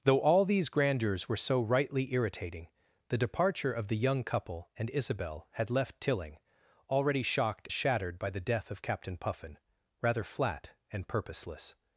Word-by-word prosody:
Though 135 0 +7
all 175 +6 +7
these 195 -6 +3
grandeurs 120 -10 +2
were 115 - 0
so 130 +4 +4
rightly 130 +2 +1
irritating, 90 -8 -2 0.4
the 120 - 0
departure 155 +3 +1
of 115 -3 -4
the 110 - 0
"young 130 +2 +2
couple" 90 -8 -4
and 110 +1 -4
Isabel 95 - -2
had 115 - -3
left 130 -1 -1
Tilling, 85 - -2 0.5
already 140 0 +3
shocked 110 -2 0
shattered 105 - +1
by 100 - -3
the 100 0 -6
death 110 +2 -2
of 105 - -9
Captain 95 -5 -4
Puffin, - - -7 0.4
rather 120 -2 +2
flat - - -3 0.2
and - - -6
purposeless. - - -3
120 Hz, 160 wpm, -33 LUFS, 100-135 Hz, 0.5 s, Though